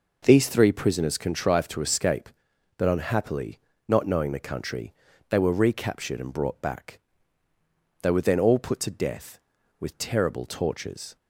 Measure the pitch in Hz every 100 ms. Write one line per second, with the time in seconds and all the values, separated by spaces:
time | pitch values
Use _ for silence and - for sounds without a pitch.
0 | _ _ - 139 131 - 107 101 107 87
1 | 78 - 92 85 98 87 - - 73 -
2 | 95 71 - _ _ _ _ - 92 87
3 | 76 110 - 73 57 - _ _ - 110
4 | 101 87 73 69 - 65 - 62 57 _
5 | _ _ _ 104 92 90 113 117 107 -
6 | - 62 65 69 69 - 78 64 - -
7 | _ _ _ _ _ _ _ _ _ _
8 | 90 90 92 90 104 123 - 127 - 87
9 | 73 57 - - _ _ _ _ 78 _
10 | - 113 87 64 62 - 85 - - 50
11 | - -